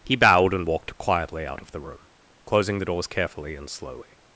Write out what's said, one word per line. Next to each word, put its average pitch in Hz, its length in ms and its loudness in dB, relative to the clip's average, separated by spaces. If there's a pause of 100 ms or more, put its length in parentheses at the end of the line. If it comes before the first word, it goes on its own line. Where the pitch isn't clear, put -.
He 131 120 0
bowed 95 380 6
and 90 140 -2
walked - 300 -4
quietly 82 480 -2
out 69 160 -10
of - 100 -20
the - 80 -10
room, 69 280 -16 (380)
closing 101 340 2
the 95 60 -4
doors 87 220 -2
carefully 78 480 -4
and 71 140 -14
slowly. 64 480 -14 (180)